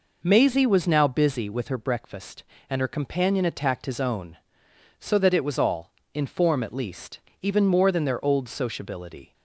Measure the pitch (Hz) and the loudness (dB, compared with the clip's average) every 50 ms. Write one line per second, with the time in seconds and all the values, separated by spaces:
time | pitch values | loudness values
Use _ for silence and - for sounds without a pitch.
0 | _ _ _ _ - 170 190 220 269 277 240 277 269 240 202 185 156 175 160 151 | _ _ _ _ 0 4 4 6 6 4 4 2 2 4 2 2 2 2 4 4
1 | 147 139 127 147 151 147 - 127 107 101 101 120 117 - 131 117 - 135 120 117 | 4 4 4 2 2 2 2 -2 -6 -4 -4 -6 -4 -4 -6 -4 -2 -4 -4 -4
2 | - _ - 95 - - - - _ _ - - _ _ 135 131 131 127 - 151 | -6 _ -14 -14 -14 -14 -18 -20 _ _ -20 -20 _ _ -2 -2 -2 -2 -2 -6
3 | 139 - - 180 180 190 196 190 180 170 151 - 147 135 127 - - 143 123 - | -6 -4 -2 0 0 2 2 2 0 0 -2 0 -2 -2 -2 -2 -4 -6 -4 -2
4 | 135 127 117 101 87 85 82 - _ _ _ _ _ _ _ _ _ _ _ _ | -2 -2 -2 -4 -6 -12 -16 -20 _ _ _ _ _ _ _ _ _ _ _ _
5 | - - 208 202 185 185 175 170 131 147 131 151 131 104 90 82 82 _ _ _ | -4 0 0 4 4 4 2 2 0 0 0 2 0 0 0 -2 -8 _ _ _
6 | _ _ _ 151 143 127 _ - 175 170 156 131 117 92 - 135 127 98 90 - | _ _ _ -4 -4 -4 _ 2 2 2 2 2 -2 -4 -4 -6 -6 -6 -8 -12
7 | - - - - _ _ _ _ - 202 175 208 202 196 180 180 190 190 175 175 | -16 -18 -18 -20 _ _ _ _ -4 0 2 2 4 4 4 4 4 4 2 2
8 | 151 139 127 - - 143 143 139 131 117 - - 135 117 - - 101 95 98 90 | 0 0 -2 0 0 0 0 0 0 -6 -6 -4 -4 -4 -4 -6 -8 -8 -8 -8
9 | 90 85 80 71 65 _ _ _ | -8 -12 -12 -16 -18 _ _ _